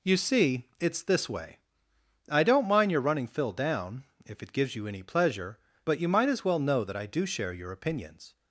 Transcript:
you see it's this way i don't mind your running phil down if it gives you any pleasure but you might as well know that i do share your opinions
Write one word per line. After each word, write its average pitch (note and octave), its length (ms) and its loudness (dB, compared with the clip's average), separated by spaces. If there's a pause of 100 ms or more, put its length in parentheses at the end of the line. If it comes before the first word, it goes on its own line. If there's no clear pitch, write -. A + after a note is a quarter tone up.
you F#3 140 4
see D#3+ 520 2 (100)
it's E3+ 240 -2
this - 260 0
way D#2+ 300 -8 (680)
i D3+ 140 4
don't B3 240 4
mind G#3 240 4
your D#3 100 2
running C#3 260 0
phil B2+ 240 -2
down B2 520 -4 (220)
if - 160 -14
it F#2 120 -14
gives C3+ 220 -2
you G#2+ 120 -6
any G2 160 -8
pleasure G#2+ 560 -2 (260)
but D#3 140 0
you E3+ 80 -2
might G#3+ 220 2
as B3+ 160 -4
well F3 140 2
know C#3 240 2
that F#2+ 120 -6
i G2+ 100 -6
do D3+ 200 -4
share G2 280 -4
your F2+ 180 -10
opinions F#2 640 -8 (160)